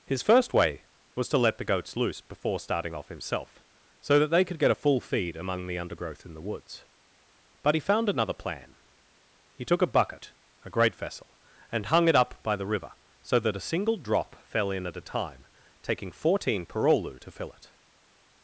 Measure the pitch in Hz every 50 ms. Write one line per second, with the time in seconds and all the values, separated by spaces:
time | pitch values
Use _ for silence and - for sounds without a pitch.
0 | _ - 135 123 - - 226 254 247 - - 113 90 80 71 - _ _ _ _
1 | _ _ _ 127 123 - - 131 120 113 110 - 113 - 101 92 - - - 120
2 | 123 101 80 - _ _ 101 - - 113 98 90 - - 95 85 82 85 80 76
3 | - - 85 76 - - - 92 69 - _ - _ _ _ _ _ _ _ _
4 | - - 143 147 151 147 160 175 185 - 175 147 147 123 113 - - 147 139 123
5 | - - - 117 92 87 78 80 90 95 92 92 90 90 90 87 87 87 85 82
6 | 87 82 76 - - 82 80 78 82 101 104 - _ - - - - _ _ _
7 | _ _ _ _ _ _ _ _ _ _ _ _ - 147 156 160 - - 202 220
8 | 226 214 175 131 113 92 87 - - 98 80 69 65 - - _ _ _ _ _
9 | _ _ _ _ _ _ _ _ _ _ _ - 123 - 175 170 185 135 113 131
10 | 107 - - - - - _ _ _ _ _ _ - 95 87 113 117 117 - -
11 | 85 76 - - - _ _ _ _ _ - - - _ - 113 101 101 151 170
12 | 170 165 147 131 123 - - - _ 107 104 95 98 98 107 95 - - - _
13 | _ _ _ _ _ - 131 120 104 110 95 98 - - - 175 208 220 226 190
14 | 123 107 107 92 78 - - - - _ - 113 104 98 98 95 92 90 82 90
15 | - - - 120 98 78 71 69 - _ _ _ _ _ _ _ - - 113 -
16 | 101 90 - - - 160 190 196 - - 113 95 85 - - 107 117 147 156 117
17 | 87 76 65 65 - - - - 90 78 - - - - _ _ _ _ _ _
18 | _ _ _ _ _ _ _ _